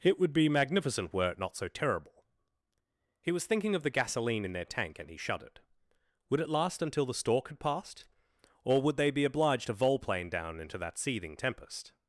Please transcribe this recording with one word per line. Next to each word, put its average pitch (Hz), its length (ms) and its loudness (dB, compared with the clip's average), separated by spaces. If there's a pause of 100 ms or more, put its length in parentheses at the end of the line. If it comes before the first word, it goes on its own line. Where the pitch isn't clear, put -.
"It 190 180 4
would 165 140 2
be 156 160 6
magnificent 139 640 2
were 90 180 2
it 85 80 -10
not 92 160 -4
so 95 120 -6
terrible." 90 580 -4 (960)
He 170 100 -2
was 175 140 -2
thinking 214 300 0
of 175 80 -2
the 147 60 0
gasoline 117 560 0
in 92 80 -6
their 90 120 -4
tank 85 320 -6
and 78 120 -14
he 82 80 -14
shuddered. 85 420 -6 (720)
Would 139 100 0
it 156 100 -4
last 156 320 0
until 151 240 0
the 123 80 -4
stork - 360 0
had 147 100 -16
passed, - 480 -4 (560)
or 131 180 6
would 143 160 2
they 143 140 4
be 143 140 2
obliged 139 420 2
to 117 60 -2
volplane 104 560 0
down 82 300 -4
into 80 180 -10
that 85 200 -8
seething 87 380 -4
tempest? - 560 -8 (160)